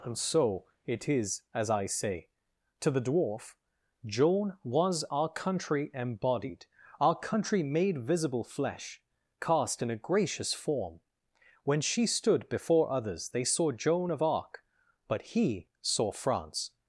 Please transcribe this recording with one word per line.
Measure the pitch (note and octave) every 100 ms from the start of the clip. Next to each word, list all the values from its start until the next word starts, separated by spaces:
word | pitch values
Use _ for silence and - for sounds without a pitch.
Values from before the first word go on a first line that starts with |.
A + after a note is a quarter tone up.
And | B2 A2+
so | - E3 B2 F#2 - _
it | - A#2 -
is | C#3+ G2+ - _
as | B2 A2
I | G#2
say; | G2 - A2 F2 - _ _ _ _ _
to | D#3+
the | C3
Dwarf, | B2 E3 C3 G#2+ - - _ _ _ _
Joan | A2 G#2 D#3 G3 G#3 F#3
was | B2 C3 F#3 E3 -
our | C#3+ D#3
country | - F#3+ F#3 - D3 D3
embodied, | C3+ B2 A2 C3 A#2+ C3 - - _ - -
our | C#3+
country | E3 - A3 - G#3
made | C#3+ D3+ G3 D3+
visible | A#2 F3 D#3 B2
flesh | G#2+ - C3 F2+ - - _ _ _ _
cast | - D#3+ A2+ -
in | A#2+
a | A2+
gracious | - F#3+ F3 - -
form. | - - C#3 F2+ E2 _ _ _ _ - _
When | - D3
she | - - A#3
stood | - A3+ D3+ -
before | A#2 - E3 D3
others, | C3 A2 F2 -
they | A#2+
saw | B2 - E3
Joan | A#2 D3+ F3 F3+
of | D3
Arc, | D#3 A2 - - _ _ _ _ -
but | A2 -
he | A3 F#3+ G2 - _
saw | - - G#2+
France. | - - G#2+ D#2+ - - _